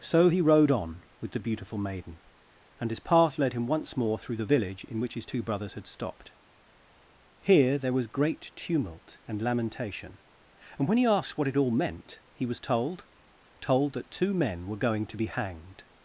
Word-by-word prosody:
So 165 +7 +6
he 180 +1 +3
rode 155 -2 +7
on 90 -9 -2 0.2
with - - -7
the - - -3
beautiful 110 -1 -5
maiden, 95 -4 -7 0.6
and 115 - -3
his 115 - -5
path 165 -3 +5
led 135 -4 +1
him 120 -1 -2
once 155 +2 -1
more 110 -4 0
through 115 +3 -7
the 110 -1 -4
village 100 -9 +1
in 110 0 -5
which 125 -1 -4
his 115 - -6
two 120 0 -4
brothers 105 -3 -5
had - - -11
stopped. - - -9 1.1
Here 140 -7 +6
there 130 -1 -1
was 130 -2 +1
great 145 +7 -2
tumult 130 - -4
and 110 -2 -5
lamentation, 115 -3 -3 0.6
and 140 - 0
when 225 - +4
he 250 - +5
asked 200 -9 +2
what 150 -2 0
it 135 +1 -1
all 135 -4 +3
meant, - - -3
he 130 - -4
was 120 0 -4
told 135 +8 -2 0.6
told 140 +2 +2
that - - -7
two 190 +2 0
men 105 - -1
were 105 +2 -5
going 110 -1 0
to 110 - -12
be 110 +1 -1
hanged. 95 -6 -7
120 Hz, 195 wpm, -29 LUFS, 110-145 Hz, 1.1 s, rode